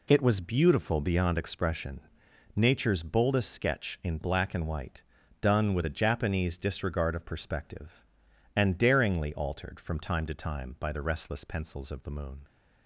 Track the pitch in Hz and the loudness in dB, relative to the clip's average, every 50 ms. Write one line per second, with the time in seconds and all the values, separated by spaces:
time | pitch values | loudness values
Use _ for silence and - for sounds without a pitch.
0 | _ - 147 147 143 123 110 95 87 - 113 127 165 175 156 117 - - 85 76 | _ 4 4 6 6 4 2 2 -2 -4 0 4 4 6 4 4 2 0 -2 0
1 | 73 90 85 87 92 87 85 82 78 - - _ - 82 85 - - 73 69 69 | 2 2 2 2 2 2 0 0 -2 -6 -4 _ -2 -2 -2 -4 -8 -10 -12 -12
2 | - - _ _ _ _ _ _ _ _ - 101 107 120 139 - - 120 98 85 | -16 -20 _ _ _ _ _ _ _ _ -2 2 2 2 2 2 2 0 0 0
3 | 82 78 - 113 117 139 135 131 117 - - - - 87 73 - - - - - | -2 -2 0 2 2 2 0 0 -2 -2 -6 -4 -4 -4 -4 -4 -8 -12 -12 -6
4 | - 90 80 78 - 90 90 92 95 - - 87 80 80 78 73 64 - _ - | -4 -4 -4 -2 -2 0 0 0 0 2 0 0 2 2 -2 -4 -6 -8 _ -20
5 | _ _ _ _ _ _ - _ - 104 101 107 107 104 95 90 82 78 71 - | _ _ _ _ _ _ -12 _ 4 6 6 6 6 4 4 2 2 0 0 2
6 | 110 107 117 117 120 104 98 95 90 87 82 - - 98 - - - 95 85 92 | 2 2 2 2 0 0 2 2 2 0 -2 0 -2 -2 -2 0 -4 -2 0 2
7 | 82 82 82 85 - - 82 76 - - - 71 - _ - - 71 76 - - | 0 0 0 -4 -6 -8 -8 -8 -6 -6 -6 -6 -6 _ -14 -14 -14 -18 -20 -20
8 | _ _ _ _ _ _ _ _ _ _ _ 104 104 98 90 87 117 123 135 139 | _ _ _ _ _ _ _ _ _ _ _ 2 2 2 4 4 4 4 6 4
9 | 123 101 92 82 76 73 76 76 76 69 - - - - - - - - 85 78 | 4 2 0 0 -2 -4 -4 -6 -6 -6 -6 -8 -12 -14 -14 -14 -8 -6 -6 -6
10 | - - 90 80 82 76 76 - - 80 76 69 65 65 65 _ - 76 71 73 | -2 -2 -2 -2 -2 -4 -8 -6 -6 -6 -6 -6 -8 -10 -10 _ -6 -6 -4 -4
11 | 69 80 78 - - - 73 - - - - 85 78 - - 71 67 - 73 65 | -2 -2 -2 -4 -4 -8 -8 -10 -8 -8 -8 -8 -8 -8 -10 -12 -10 -10 -10 -10
12 | _ 71 71 73 73 67 67 69 71 _ _ _ _ _ _ _ _ | _ -10 -8 -8 -8 -10 -12 -14 -18 _ _ _ _ _ _ _ _